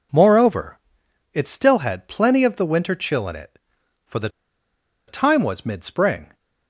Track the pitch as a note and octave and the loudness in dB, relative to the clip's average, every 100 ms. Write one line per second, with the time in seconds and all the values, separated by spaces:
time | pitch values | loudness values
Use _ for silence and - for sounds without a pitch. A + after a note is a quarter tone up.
0 | _ C#3 G3+ G#3+ A#3+ F#2+ - - _ _ | _ 4 6 6 4 0 -12 -18 _ _
1 | _ _ _ D#3 - - C4+ B3 B2+ F#2 | _ _ _ -6 -6 2 2 4 0 -6
2 | - - A3+ C4 B3+ - F3 E3 F3+ - | -10 0 2 2 0 -2 -2 -2 -2 -6
3 | - C#3+ F#2+ D#2 - _ _ _ _ _ | -4 -4 -4 -10 -16 _ _ _ _ _
4 | _ - G#2+ _ _ _ _ _ _ _ | _ -8 -8 _ _ _ _ _ _ _
5 | _ - C#4 D#4 C3 F#2 A2+ G2 - - | _ -2 0 2 0 -4 -8 -8 -8 -2
6 | F#3+ F#2 D2+ _ _ _ | -2 -2 -14 _ _ _